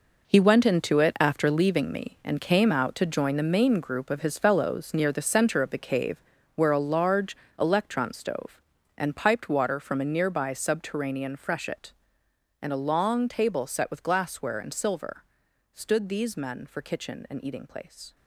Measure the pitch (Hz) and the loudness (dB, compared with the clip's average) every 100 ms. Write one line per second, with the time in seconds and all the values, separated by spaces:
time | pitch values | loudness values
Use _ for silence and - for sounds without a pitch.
0 | _ _ _ 202 190 226 240 175 - 147 | _ _ _ 6 8 8 6 2 2 4
1 | 160 - 147 - 147 151 190 175 - - | 4 4 2 4 2 4 2 2 -2 -6
2 | - _ - 143 - 180 220 143 131 - | -8 _ -4 -4 2 4 4 4 0 0
3 | 175 156 139 147 156 185 262 202 - 127 | -2 0 0 0 0 2 4 2 0 -6
4 | 131 143 151 - 208 190 101 - - 156 | -4 -4 -4 2 4 4 2 -4 -4 0
5 | 151 147 - 220 226 151 131 - - 127 | 0 0 2 4 4 2 -2 -4 -2 -2
6 | - - _ _ _ - 156 143 143 160 | -2 -6 _ _ _ 0 2 2 2 0
7 | 180 196 196 - _ - 160 202 - - | 2 0 -2 -12 _ -2 2 2 0 -4
8 | 120 - - - - _ _ _ _ - | -4 -4 -8 -8 -10 _ _ _ _ -4
9 | 147 143 208 233 - 143 127 139 - 135 | -4 -2 -2 -2 -2 -2 -2 -4 -6 -4
10 | 139 160 185 165 135 131 - 160 - 151 | -2 -2 -2 -4 -6 -6 -4 -6 -6 -6
11 | 139 135 135 139 - 170 - - - _ | -6 -6 -8 -8 -6 -6 -6 -10 -14 _
12 | _ _ _ _ _ _ 147 139 139 160 | _ _ _ _ _ _ -6 -4 0 0
13 | 202 240 247 - 220 160 127 - - 151 | 0 0 -2 0 0 0 -4 -4 -4 -4
14 | - 185 180 - 131 107 107 - 214 180 | -2 -2 -2 -6 -6 -6 -8 -4 -4 -4
15 | - - _ _ _ _ _ - - 220 | -8 -14 _ _ _ _ _ -20 -2 -2
16 | 196 202 233 180 131 123 - - - 165 | 0 -4 -4 -4 -8 -8 -10 -12 -8 -8
17 | - - - 139 139 120 - - - - | -8 -12 -10 -10 -8 -10 -12 -14 -14 -18
18 | - _ | -20 _